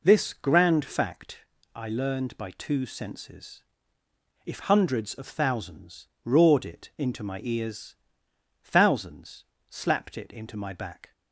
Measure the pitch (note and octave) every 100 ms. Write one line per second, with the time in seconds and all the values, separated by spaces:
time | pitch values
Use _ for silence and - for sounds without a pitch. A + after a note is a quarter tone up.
0 | E3 G#3 - - - E3 F3+ D#3+ - -
1 | G2+ F2 - - _ _ _ A#2 A2+ A2+
2 | C3+ C3+ C3 - G2 - - C#3+ C3 -
3 | G#2 - - E2 - - _ _ _ _
4 | _ _ _ _ - - - G#3 F3 B2
5 | G#2+ - C3+ - C#3 A#2+ F2+ D#2+ F2+ -
6 | - _ A#2 C#3 E3+ C#3+ F2 - - -
7 | C3 A#2 G#2 F#2+ A#2 A#2 A2+ G#2 - _
8 | _ _ _ _ _ _ _ E3+ G3+ B2
9 | F#2 D#2 - - _ _ _ - - D3+
10 | - - - G#2+ A2 G#2+ G2 F2+ F2+ F2
11 | - _ _